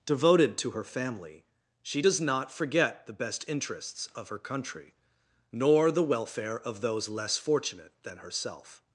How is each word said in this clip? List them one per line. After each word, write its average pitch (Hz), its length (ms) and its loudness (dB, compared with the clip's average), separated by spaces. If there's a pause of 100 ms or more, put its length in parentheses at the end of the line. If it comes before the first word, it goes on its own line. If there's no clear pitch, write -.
Devoted 147 520 6
to 123 140 -4
her 107 120 -6
family, 101 600 -8 (400)
she - 180 -2
does 165 220 4
not 139 320 0
forget 143 540 2
the 113 60 -12
best 110 360 -6
interests 135 640 -6
of 110 140 -12
her 107 100 -8
country, 131 560 -8 (560)
nor 151 400 4
the 170 120 2
welfare 113 560 -2
of 110 220 -8
those 110 280 -2
less 107 300 -4
fortunate 107 540 -2 (100)
than 92 160 -12
herself. - 640 -10 (120)